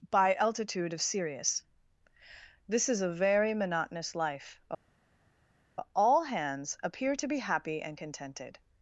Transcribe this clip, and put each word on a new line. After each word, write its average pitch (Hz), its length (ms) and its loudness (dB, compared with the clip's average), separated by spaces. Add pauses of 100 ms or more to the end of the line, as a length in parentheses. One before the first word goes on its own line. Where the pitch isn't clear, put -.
by 190 260 6
altitude 208 580 0
of 165 80 -4
Sirius. - 600 -2 (1040)
This 226 220 0
is 214 120 0
a 185 80 0
very 202 440 4
monotonous 170 640 -2
life, 151 440 -4 (1300)
all 254 300 6
hands 143 580 -4
appear 262 340 -2
to 277 120 -4
be 285 100 -2
happy 160 440 -2
and 156 160 -10
contented. 139 600 -12 (240)